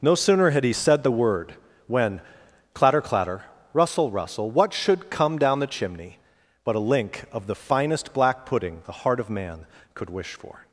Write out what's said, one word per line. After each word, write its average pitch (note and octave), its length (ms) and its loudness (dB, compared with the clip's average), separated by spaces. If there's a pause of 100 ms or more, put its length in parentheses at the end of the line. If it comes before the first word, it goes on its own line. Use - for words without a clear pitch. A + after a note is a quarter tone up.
No D3+ 140 6
sooner F#3+ 340 4
had C#3+ 140 2
he A#2+ 100 2
said D3 300 4
the C3+ 80 4
word, A2+ 420 0 (320)
when A2 360 0 (520)
clatter, C#3 280 4
clatter, F#2 420 -4 (280)
rustle, D#3+ 380 0
rustle, G2+ 400 -6
what D3+ 240 2
should - 380 0
come D#3 260 0
down C#3 220 2
the C#3 80 -4
chimney F2+ 500 -10 (460)
but A2+ 120 -2
a A2 40 0
link A2 520 -2
of G#2 160 -10
the G2+ 80 -6
finest D3 580 -2
black C3 320 2
pudding F2 400 -4
the - 60 -14
heart B2 280 -2
of G#2+ 100 -8
man F2+ 360 -8 (280)
could - 160 -12
wish F2+ 240 -10
for. - 300 -18 (120)